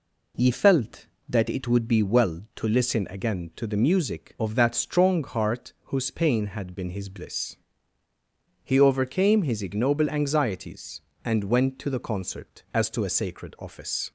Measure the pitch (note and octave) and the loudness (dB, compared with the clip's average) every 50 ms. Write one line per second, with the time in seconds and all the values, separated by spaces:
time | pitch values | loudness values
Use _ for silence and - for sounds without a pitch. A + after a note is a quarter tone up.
0 | _ _ _ _ _ _ _ - B2 B2+ B2 - - G3+ F#3+ C#3+ A#2 - - - | _ _ _ _ _ _ _ 2 2 2 2 4 6 6 6 6 2 -4 -12 -20
1 | - _ _ _ _ - B2 A#2 G#2+ - F2+ C3 - A#2+ A#2+ A#2+ A2+ A2+ A#2 A2 | -20 _ _ _ _ 0 0 2 2 2 -2 -2 0 2 2 2 2 2 2 2
2 | G#2+ F#2+ G#2+ B2 A2+ F2+ D#2+ F2 G2 _ _ - - A2 A2 B2 B2 - - A2 | 2 4 4 4 4 2 -2 -6 -10 _ _ -4 -2 0 2 0 0 0 -2 -2
3 | G2 - F#2+ G2 F#2 A2+ G#2 F2+ E2+ E2+ _ - A#2 G#2 G#2+ G#2 A2+ D3+ F#3 F#3+ | -2 -4 -6 -4 -2 -2 -2 -2 -4 -8 _ -8 -6 -2 0 2 2 4 2 2
4 | D3+ A2 F2 D#2+ _ - - - A2 G#2+ A2 B2 A#2+ A#2 - - - _ - F3+ | 0 -2 -6 -8 _ -18 -4 -4 -4 0 2 2 2 2 0 -4 -6 _ 2 4
5 | F#3 F#3+ F#3 E3+ C3+ - - A#2 G#2+ G#2+ A#2+ - _ - _ _ _ - - C3+ | 4 4 2 0 -2 -2 -2 0 0 0 0 -4 _ -20 _ _ _ -4 -4 -4
6 | - - _ - E3+ D#3+ B2 A2 G#2 G2+ - A2 G2 F#2 F2+ F#2+ F#2 F#2 F2+ G2+ | -4 -4 _ 0 2 2 2 2 0 -2 -4 -6 -8 -6 -6 -6 -6 -4 -4 -6
7 | G2 G2 F#2+ F2 D#2 - - - - - - _ _ _ _ _ _ _ _ _ | -8 -8 -10 -12 -12 -10 -8 -10 -10 -10 -12 _ _ _ _ _ _ _ _ _
8 | _ _ _ _ _ _ _ _ _ _ _ _ _ - C3 C3+ C#3 C#3 C3 C3 | _ _ _ _ _ _ _ _ _ _ _ _ _ 0 4 6 6 6 6 2
9 | B2+ - - F3+ F#3+ G3+ A3 A3 E3+ C#3 A#2 G#2 G#2 F2+ G2 G#2 A#2+ C#3 C#3+ C#3+ | -2 -2 0 0 2 4 4 2 2 0 -2 -2 -4 -4 -2 0 0 0 2 2
10 | D#3 D3 D3+ D3 D3 C#3 C#3+ D3+ C3+ A2+ F#2+ - - F2 E2+ - - - - - | 0 0 0 -2 0 2 2 2 2 0 -2 -4 -8 -12 -12 -12 -14 -16 -16 -18
11 | _ _ _ _ _ A#2+ A2+ A2 G2+ F#2+ A#2 B2 C3 C3+ C3 - - D3 C3 A#2+ | _ _ _ _ _ 0 0 0 2 2 2 4 2 2 -2 -4 -4 -4 -4 -4
12 | - - A2+ F#2+ F2+ - - - - _ _ - _ _ - A2+ G#2+ - - A#2+ | -2 -2 -4 -4 -4 -6 -10 -10 -12 _ _ -20 _ _ -2 -2 -2 0 -2 -4
13 | G#2 F#2 - - A2 F#2 F2 - - E2+ - - G2 F#2 - - - - - - | -2 -2 -2 -2 -4 -4 -6 -8 -14 -14 -12 -12 -14 -14 -12 -12 -10 -8 -8 -8
14 | - - | -8 -8